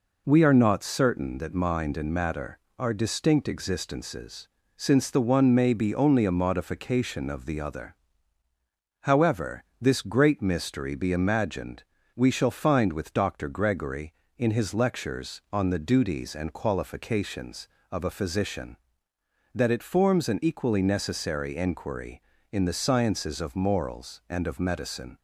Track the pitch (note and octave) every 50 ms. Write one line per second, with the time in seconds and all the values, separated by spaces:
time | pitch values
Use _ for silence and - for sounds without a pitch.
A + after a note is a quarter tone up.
0 | _ _ _ _ _ C3+ C#3+ D#3+ D#3+ D3 C#3 B2 A#2+ G#2+ G2 F2 - - - -
1 | C3+ B2 G#2+ - C#2 C2 B1+ C2 D#2 D#2+ D#2+ F2+ F2+ F2 E2+ D#2+ D#2+ D2 C#2+ D#2+
2 | D2+ D2+ E2+ F2 F2 E2 D#2 D2 B1+ - - _ _ _ _ - B2+ A#2 A2+ G2
3 | A2 G#2 - - - D#3+ D#3 C#3+ - - E2 D2 - G2 F#2 E2 - - D2 B1
4 | A#1+ - - B1 A#1 A1+ - - - _ _ _ _ _ _ _ - - C#3+ C3+
5 | - - - C#3+ A#2+ A2+ C3 C3+ C3+ B2+ B2 B2 B2 B2 B2 G2 A2+ G#2 - -
6 | C#3 D3+ C#3 B2+ A2 F#2+ F2+ F2+ F2+ F2+ F#2 F2+ E2+ - F2 - - - B2+ B2
7 | A#2+ - - - C2+ C#2 C#2+ C2+ B1 D2 D#2 D2+ D2 D2 C#2 C2 A#1 - _ _
8 | _ _ _ _ _ _ _ _ _ _ _ _ _ _ _ _ _ _ _ _
9 | - C#3+ C#3 C#3+ E3 E3+ C3 F2+ D2+ A#1+ B1 - _ _ _ _ A#2 C3 C3 -
10 | - G2+ G2 B2 D3 D#3 D3 - G2+ F#2+ F2 D#2 - - - - C#2 C2+ C#2+ C#2
11 | F#2 F2+ F2+ F2 F#2 G2 A2 A2+ G#2 D#2+ - C2+ A#1+ A#1+ B1 - _ _ _ _
12 | _ _ _ A#2 B2 C3 - - C#3 A#2+ - - - D#3 D3 C3 A2+ F#2+ D2+ D#2
13 | D2+ - _ A2 G2 F#2 - - - D2 C#2 - G2+ G#2+ G2+ - D#2 C2+ C2+ C#2+
14 | D#2 D#2+ _ _ _ _ _ - A#2+ A2+ G#2+ A#2+ G#2+ F#2 - G#2 B2 B2 - -
15 | - D#2 B1+ B1+ C2+ - - - _ _ - G#2 F#2+ F#2 F2+ E2+ D#2 E2 B2 C3
16 | B2 G2 D#2 C2 B1 - - D2+ D#2 D#2 - - - A2+ G2 F2 D#2 - - -
17 | - - A#2 G#2 F#2+ - - - B1+ A#1+ - - - _ _ _ _ _ - F2+
18 | F2+ F2 - - G#2 F2 D#2 G#2 F#2+ - - - B1 B1 A#1+ _ _ _ _ _
19 | _ _ _ _ _ _ _ _ _ _ _ A2+ B2 A2+ A#2+ A#2 - - - F3+
20 | F#3+ G3 F#3+ F3+ D3 - G#2 F2+ - D#3+ - - - B2 G#2+ G2 F#2 F#2+ G2+ G2+
21 | - - F2 - - - D#2 D2 C#2+ C#2+ C#2 D#2 F#2 F2+ E2 - - D2+ C2+ B1
22 | B1 A#1+ B1 - _ _ _ _ _ _ - G2+ F#2 F2 E2 - - - C3 B2
23 | A#2+ A2 F#2+ - - E2 D2 - E2+ D2 - F#2+ F#2 G2 G2+ F2+ D2 B1 A#1 B1
24 | - - - - _ _ F2 F2 E2+ E2 C#2+ - F2+ F#2 F2 D2+ C#2 - - -
25 | B1+ B1+ C2+ _